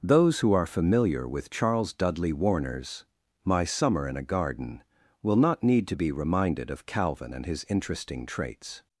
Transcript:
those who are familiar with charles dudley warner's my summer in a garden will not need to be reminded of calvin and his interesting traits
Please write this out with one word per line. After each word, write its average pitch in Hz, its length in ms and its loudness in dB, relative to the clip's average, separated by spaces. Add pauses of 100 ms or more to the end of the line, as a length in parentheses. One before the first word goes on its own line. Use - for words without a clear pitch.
those 156 360 6
who 107 160 4
are 90 120 4
familiar 85 600 2
with 69 220 -6
charles 113 420 -2
dudley 87 400 0
warner's 71 720 -2 (400)
my 90 220 2
summer 87 420 0
in 65 80 -6
a 69 60 -6
garden 67 600 -4 (400)
will 107 140 2
not 156 260 4
need 120 260 4
to 92 80 -4
be 80 180 0
reminded 76 580 0
of - 160 -10
calvin 71 480 -4
and 64 140 -8
his 80 240 -4
interesting 78 560 -4
traits - 560 -10 (180)